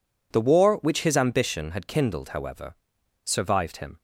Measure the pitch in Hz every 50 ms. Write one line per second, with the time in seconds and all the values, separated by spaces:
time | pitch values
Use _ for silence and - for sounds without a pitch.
0 | _ _ _ _ _ _ - 113 113 127 156 175 190 208 214 - - 151 165 -
1 | - 165 143 147 127 123 117 131 120 - - 82 78 78 87 101 - - - 156
2 | 143 113 87 69 65 - - 76 67 65 64 - 71 69 - _ _ _ _ _
3 | _ _ _ _ _ - - 117 98 92 101 95 87 78 - - 76 69 - _